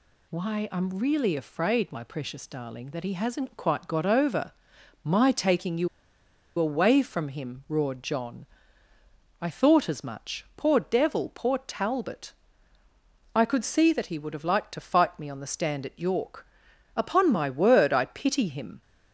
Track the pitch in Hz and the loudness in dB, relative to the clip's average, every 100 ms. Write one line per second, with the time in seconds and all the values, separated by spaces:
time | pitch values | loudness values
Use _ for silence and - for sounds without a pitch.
0 | _ _ _ 165 202 214 214 180 185 190 | _ _ _ -6 -4 -4 -4 -2 -4 -2
1 | 262 302 233 143 - - 170 240 185 123 | 0 2 0 0 -6 -4 0 0 -2 -6
2 | 117 156 135 139 - 135 117 117 131 160 | -8 -8 -8 -10 -12 -12 -10 -12 -10 -8
3 | 180 175 233 240 262 - 175 143 - 160 | -6 -4 -4 -4 -8 -2 -2 -2 -2 -2
4 | 180 233 285 180 - _ _ _ - _ | 2 2 2 -2 -4 _ _ _ -20 _
5 | 147 190 254 - 190 180 185 165 175 _ | -2 4 4 4 2 2 0 -2 -4 _
6 | _ _ _ _ _ 170 156 147 196 277 | _ _ _ _ _ -2 0 4 6 6
7 | 254 175 147 139 127 127 - 156 143 127 | 2 -4 -4 -6 -10 -12 -2 0 0 -4
8 | - 143 120 120 135 _ _ _ _ _ | -6 -6 -6 -12 -18 _ _ _ _ _
9 | _ _ _ _ 170 - 277 320 - 143 | _ _ _ _ -8 2 6 6 4 -6
10 | 131 107 - - - - 302 277 156 233 | -8 -12 -10 -12 -14 -2 2 2 2 2
11 | 294 175 127 - 240 262 - - 208 262 | 2 0 -4 -4 -2 -2 -6 -4 -2 -2
12 | - - - _ _ _ _ _ _ _ | -6 -10 -16 _ _ _ _ _ _ _
13 | _ _ _ 220 226 269 - - 330 311 | _ _ _ 0 2 0 0 2 2 2
14 | - 156 151 147 165 202 - - - 180 | -4 -6 -6 -6 0 -2 -2 -14 0 4
15 | 170 - 147 139 139 - 160 143 131 - | 4 0 -12 -10 -10 -4 -4 -4 -8 -6
16 | 175 185 - - - _ _ _ _ - | -2 -2 -4 -12 -20 _ _ _ _ -6
17 | 220 359 381 190 143 131 202 247 156 135 | 0 2 4 2 0 2 6 6 6 2
18 | 131 - 277 - 190 135 117 - _ _ | 0 -4 -2 0 -2 -4 -12 -14 _ _
19 | _ | _